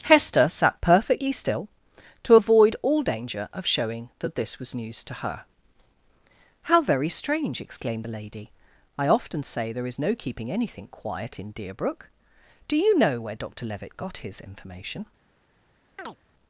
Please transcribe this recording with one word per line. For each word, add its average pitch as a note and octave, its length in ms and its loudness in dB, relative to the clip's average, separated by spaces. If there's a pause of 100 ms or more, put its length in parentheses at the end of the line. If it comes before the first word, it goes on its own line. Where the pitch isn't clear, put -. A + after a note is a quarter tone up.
Hester E3 460 6
sat - 320 0
perfectly B3 500 4
still, C#3 360 -2 (560)
to A#3 120 8
avoid A3 480 8
all D4 220 2
danger A2+ 500 -4
of F3+ 140 -6
showing A#2 420 -2 (100)
that - 160 -6
this - 240 -4
was - 160 -6
news A#2 280 -6
to - 120 -12
her. G#2 280 -8 (1200)
"How E4+ 180 4
very D#3 280 0
strange!" C#4+ 520 -2
exclaimed A2+ 440 -8
the A2+ 140 -8
lady. G#2+ 340 -12 (480)
"I C#3+ 100 0
often D#3 340 0
say A2+ 300 -2
there B2 140 -4
is B2 120 -6
no D#3+ 160 0
keeping A#2+ 380 -6
anything G3 360 -6
quiet G2+ 500 -10
in G#2 140 -10
Deerbrook. A2 580 -8 (560)
Do D4+ 100 -2
you G4 220 4
know C#3 220 2
where A2+ 160 -8
Doctor - 300 -10
Levitt G#2 300 -10
got - 220 -10
his F#2+ 220 -8
information?" F#2+ 680 -14 (1400)